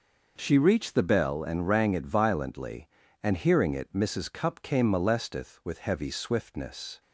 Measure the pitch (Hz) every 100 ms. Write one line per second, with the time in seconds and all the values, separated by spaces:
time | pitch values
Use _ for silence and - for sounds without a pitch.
0 | _ _ _ - - 139 156 220 - 127
1 | 87 101 69 73 78 85 87 107 107 90
2 | 71 107 110 87 67 69 62 57 - _
3 | _ _ 107 92 160 175 87 69 64 95
4 | 101 98 82 - 165 - - 135 120 92
5 | 95 117 - 69 62 - 90 82 - 82
6 | 71 - - 117 - - 64 - - -
7 | _